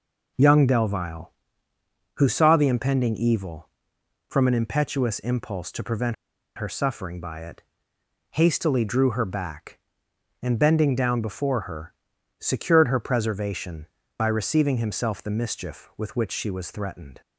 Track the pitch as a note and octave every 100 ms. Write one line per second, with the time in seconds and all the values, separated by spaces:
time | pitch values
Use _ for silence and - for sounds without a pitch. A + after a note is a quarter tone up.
0 | _ _ _ - C#3+ D3 C3 A#2+ A2 G2
1 | E2+ E2 E2 _ _ _ _ _ _ _
2 | _ - C3+ - D#3 D#3+ C#3+ A#2+ C3+ C3+
3 | B2 A2 A#2 A2 F#2 D#2+ - _ _ _
4 | _ _ _ C#3 B2+ A#2+ A2+ D3 D3 C#3
5 | A#2+ - A#2+ B2 - G2 E2+ - G#2+ G#2+
6 | A#2+ A2+ _ _ _ - G#2 - C#3 -
7 | F2+ F2 E2 D#2+ E2 - _ _ _ _
8 | _ _ _ - E3+ - D#3+ C3 G#2+ B2
9 | C3 A#2 G#2 G2 F2 D2 - - _ _
10 | _ _ _ _ B2 A#2 D3+ D#3+ D3 B2+
11 | B2 A#2+ G#2+ - C#3 B2 F2+ D#2+ D#2 _
12 | _ _ _ _ - B2+ - E3 C#3 B2+
13 | - B2 A2 G2+ G2+ G2 F#2 D#2+ D2 _
14 | _ - A2 A2 - D#3 C#3+ B2 A2+ -
15 | A#2 G2+ G#2+ G#2+ A#2 - F2 - - -
16 | G#2+ A#2+ A2 - G#2+ F#2+ F#2 - G2 E2
17 | D2 C2 _